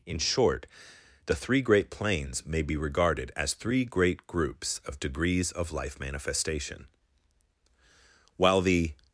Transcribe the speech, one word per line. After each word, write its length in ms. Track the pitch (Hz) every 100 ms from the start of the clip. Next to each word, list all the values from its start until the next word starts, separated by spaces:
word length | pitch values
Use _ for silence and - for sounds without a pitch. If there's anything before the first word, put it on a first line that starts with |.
In 140 | - 80
short, 460 | - - 110 65 - - - - _ _
the 100 | -
Three 260 | 80 - 131
Great 280 | 123 101 -
Planes 560 | - 104 85 67 62
may 160 | - 80
be 160 | 73 76
regarded 540 | 76 73 87 73 64
as 180 | - 71
three 320 | - 110 127
great 400 | 123 92 90 87 -
groups 520 | 85 71 62 - -
of 140 | - -
degrees 520 | 76 71 87 90 87
of 220 | - 82
Life 280 | 76 67 -
Manifestation. 880 | 67 69 - 69 - 76 - 50 - _ _ _ _ _ _ _ _ _ _ _ _ _ _ -
While 260 | 92 95
the 320 | 92 87 82 - _